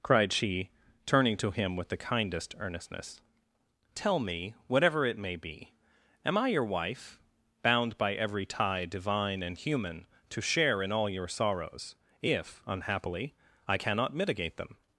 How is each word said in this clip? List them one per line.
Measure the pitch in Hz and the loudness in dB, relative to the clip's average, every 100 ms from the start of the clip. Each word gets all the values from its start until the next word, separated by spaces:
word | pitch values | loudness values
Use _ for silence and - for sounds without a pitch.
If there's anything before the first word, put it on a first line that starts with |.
cried | - 123 101 | 8 6 6
she, | - 110 90 92 _ - _ | 2 0 0 -4 _ -20 _
turning | - 139 127 104 | 2 4 6 2
to | 107 | 0
him | 101 95 | 0 0
with | 90 87 | 0 -2
the | 110 | -4
kindest | - 120 104 85 - - | 0 0 0 -2 -6 -8
earnestness; | 101 85 - 87 - - _ _ _ _ _ _ _ | -8 -8 -10 -12 -12 -18 _ _ _ _ _ _ _
"tell | - 214 175 | -4 0 2
me, | 101 85 92 - - | 0 -4 -6 -10 0
whatever | 127 170 151 127 | 4 4 2 0
it | 107 | -2
may | 98 87 | -6 -6
be! | 82 76 - _ _ _ _ _ | -8 -12 -18 _ _ _ _ _
Am | - 196 | -2 0
I | 262 | 2
your | 175 | 0
wife? | 110 92 85 127 - - _ _ _ _ | 0 0 -2 -6 -12 -20 _ _ _ _
bound | 117 120 117 - | 2 4 2 0
by | 101 | 0
every | 101 107 104 95 | 0 -2 -2 -4
tie | - 101 95 87 | 0 0 2 -2
divine | 98 98 104 101 95 | -4 0 0 0 -2
and | 87 87 | -4 -6
human | 151 143 92 82 - _ _ | -2 -2 -2 -8 -14 _ _
to | - | -6
share | - 170 151 104 | -2 2 4 2
in | 95 | 0
all | 107 104 | 0 0
your | 95 90 | -2 -6
sorrows, | - 110 92 80 - - - _ _ | 0 0 0 -4 -10 -14 -16 _ _
if, | - 127 - - - | -2 -2 -4 -14 -6
unhappily, | 95 101 98 90 87 139 _ _ _ - | -4 -2 -2 -2 -4 -6 _ _ _ -2
I | |
cannot | 98 - 104 127 | 0 2 0 0
mitigate | 147 196 98 82 - | 0 -2 -2 -6 -6
them!" | - - _ | -12 -14 _